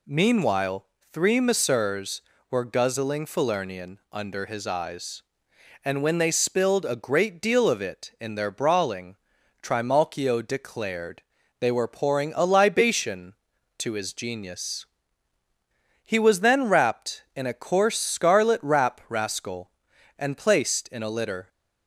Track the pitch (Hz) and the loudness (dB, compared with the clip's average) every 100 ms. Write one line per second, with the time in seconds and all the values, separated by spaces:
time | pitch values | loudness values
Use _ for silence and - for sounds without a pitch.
0 | - 143 214 240 131 98 95 95 _ _ | -4 0 2 4 2 2 0 -4 _ _
1 | _ 160 190 240 247 226 - 127 104 98 | _ 0 2 2 2 0 2 0 0 -4
2 | 98 - _ _ _ 127 120 127 127 135 | -8 -12 _ _ _ -4 -2 0 0 0
3 | 135 147 156 - 127 101 95 92 90 95 | -4 -4 -4 -2 0 -2 -4 -10 -12 -16
4 | _ 104 104 98 98 110 104 90 85 87 | _ -10 -8 -8 -8 -8 -6 -6 -6 -10
5 | - - _ _ _ _ - - 139 139 | -12 -14 _ _ _ _ -20 -10 -6 -2
6 | 151 170 165 - - 185 190 196 147 120 | -2 0 0 0 0 0 2 2 -2 -8
7 | - 143 214 170 220 247 214 110 95 - | 0 2 2 -2 0 2 2 0 -4 -8
8 | - _ 113 104 104 95 143 180 151 95 | -20 _ -10 -4 -6 0 2 2 0 -4
9 | 90 95 _ _ _ _ - 120 120 139 | -12 -20 _ _ _ _ -4 -2 2 2
10 | 160 - 135 117 113 131 - - 101 87 | 2 -2 0 0 -2 -8 -8 -8 -6 -6
11 | 85 87 _ _ _ _ 123 120 117 - | -10 -14 _ _ _ _ 0 0 -2 -2
12 | 143 143 147 156 180 196 208 190 233 - | 0 0 -2 0 4 6 6 4 2 0
13 | - 92 90 _ _ _ _ - 123 104 | -4 -8 -14 _ _ _ _ -10 -6 -6
14 | 95 - 117 117 95 87 - - - _ | -8 -8 -8 -8 -10 -10 -10 -10 -12 _
15 | _ _ _ _ _ _ _ _ _ _ | _ _ _ _ _ _ _ _ _ _
16 | _ 220 220 185 226 277 240 175 120 - | _ 4 4 6 4 2 4 4 4 0
17 | - - _ - 127 117 - 180 214 - | -10 -12 _ -8 -6 -8 0 2 2 0
18 | - - 170 202 220 226 143 147 123 - | -6 0 4 6 4 0 2 2 2 -2
19 | _ 110 107 - 101 90 90 _ _ _ | _ -4 -2 -6 -8 -12 -12 _ _ _
20 | _ - 143 139 214 190 120 - - 120 | _ -8 -8 -2 2 4 2 -4 -6 -8
21 | 110 113 110 92 92 _ _ _ | -6 -4 -4 -6 -12 _ _ _